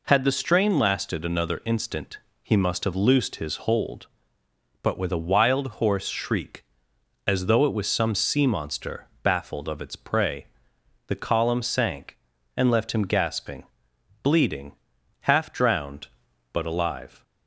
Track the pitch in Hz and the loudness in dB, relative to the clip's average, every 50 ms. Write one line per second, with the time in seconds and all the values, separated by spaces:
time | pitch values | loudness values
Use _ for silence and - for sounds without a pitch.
0 | _ - 147 135 131 139 127 - - - 175 185 202 208 196 147 113 98 98 90 | _ 4 2 4 4 0 -2 -2 0 2 2 4 4 2 2 2 2 2 2 0
1 | - - 90 80 82 85 85 85 85 82 85 - - 113 117 107 - - - 78 | -4 -6 -6 -4 -2 0 0 0 0 0 -2 -4 -2 -2 -2 -2 -2 -4 -6 -6
2 | - - - - _ _ _ _ _ - 113 101 92 90 90 - - 98 85 92 | -6 -8 -16 -20 _ _ _ _ _ 2 2 4 4 2 0 -2 -4 -2 0 2
3 | 98 120 135 131 - - - - 82 78 - - - - 113 117 87 - 60 - | 4 4 4 4 2 -2 -8 -8 -8 -8 -8 -6 -2 0 0 0 0 -4 -8 -12
4 | - _ _ _ _ _ _ _ _ _ _ _ _ _ _ _ - 107 90 - | -16 _ _ _ _ _ _ _ _ _ _ _ _ _ _ _ -4 -4 -2 -2
5 | 92 87 87 82 82 85 92 104 113 123 131 139 135 127 107 - 117 107 101 95 | -2 -2 -2 -2 0 2 2 4 4 4 2 0 -2 -6 -4 0 0 2 2 0
6 | - - - - - - 117 95 - - - - _ _ _ _ _ _ _ _ | -2 -6 -8 -8 -2 -2 -2 -2 -2 -6 -16 -20 _ _ _ _ _ _ _ _
7 | _ _ _ _ _ - 101 92 92 95 110 123 147 139 95 107 92 - - - | _ _ _ _ _ -2 -2 0 2 2 4 4 4 2 0 -2 -4 -4 -2 0
8 | 113 110 107 - - - - 147 143 131 104 82 73 73 - - - 78 71 - | 0 0 0 -2 -2 -2 0 2 2 2 0 -2 -4 -8 -10 -8 -8 -8 -10 -10
9 | - _ _ _ _ 98 92 87 - - - 73 73 80 78 76 76 - - - | -14 _ _ _ _ 0 0 0 -2 -6 -8 -6 -4 -6 -6 -6 -8 -12 -12 -16
10 | _ - - 110 104 80 71 73 - _ _ _ _ _ _ _ _ _ _ _ | _ -2 0 0 0 0 -2 -6 -12 _ _ _ _ _ _ _ _ _ _ _
11 | _ _ 101 - - - 117 113 117 120 120 123 117 - - - 120 98 80 71 | _ _ -6 -6 0 0 2 2 2 2 0 -2 -2 -4 -2 0 -2 -2 -2 -6
12 | - - _ _ _ _ _ _ _ _ _ - 127 123 120 113 104 - - 110 | -12 -18 _ _ _ _ _ _ _ _ _ 2 2 4 4 2 0 0 -2 -2
13 | 101 90 - 98 85 78 - - - - 69 65 - _ _ _ _ _ _ _ | 0 2 2 2 2 0 -2 -8 -10 -10 -12 -12 -14 _ _ _ _ _ _ _
14 | _ _ _ _ - 143 156 170 139 95 80 69 69 71 - _ _ _ _ _ | _ _ _ _ 0 2 4 4 2 2 -2 -6 -10 -14 -16 _ _ _ _ _
15 | _ _ _ _ _ - 139 156 156 - - - 127 117 104 80 73 71 71 73 | _ _ _ _ _ 2 2 2 0 -4 -2 0 2 2 2 0 -2 -6 -10 -12
16 | - - _ _ _ _ _ _ _ _ - 82 80 82 82 87 85 82 73 64 | -16 -18 _ _ _ _ _ _ _ _ -4 -4 -2 0 0 0 0 -2 -2 -6
17 | 64 - - - _ _ _ _ _ | -12 -16 -20 -20 _ _ _ _ _